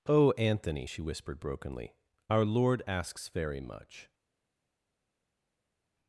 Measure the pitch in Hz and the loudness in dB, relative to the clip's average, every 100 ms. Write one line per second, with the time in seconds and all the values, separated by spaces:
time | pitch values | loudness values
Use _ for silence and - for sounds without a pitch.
0 | - 151 143 113 110 107 - 73 62 - | 4 6 6 6 2 2 -2 -4 -6 -6
1 | 80 73 - 73 76 67 - 62 55 _ | -6 -6 -8 -8 -8 -8 -8 -10 -12 _
2 | _ _ - 110 107 113 127 123 - 92 | _ _ 0 2 4 4 4 2 0 -4
3 | 85 - - 90 78 69 64 50 - - | -4 -10 -8 -4 -4 -4 -8 -14 -16 -20
4 | - _ _ _ _ _ _ _ _ _ | -20 _ _ _ _ _ _ _ _ _
5 | _ _ _ _ _ _ _ _ _ _ | _ _ _ _ _ _ _ _ _ _